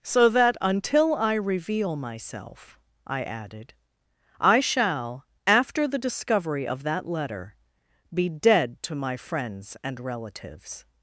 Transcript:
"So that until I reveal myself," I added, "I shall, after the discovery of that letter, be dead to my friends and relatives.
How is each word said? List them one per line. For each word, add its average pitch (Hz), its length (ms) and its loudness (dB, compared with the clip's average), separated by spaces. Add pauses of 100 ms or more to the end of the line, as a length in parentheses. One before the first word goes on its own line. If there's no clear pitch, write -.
"So 240 260 6
that 240 320 4
until 285 520 4
I 220 220 0
reveal 196 600 -2
myself," - 840 -10 (260)
I 135 180 -4
added, 110 500 -10 (640)
"I 208 200 6
shall, 139 680 -2 (200)
after 254 420 4
the 269 100 -2
discovery 170 720 -2
of 131 160 -4
that 151 220 -2
letter, 117 500 -6 (580)
be 180 160 0
dead 156 540 2
to 165 120 -8
my 135 220 -4
friends 107 680 -6
and 131 160 -8
relatives. 113 840 -10 (180)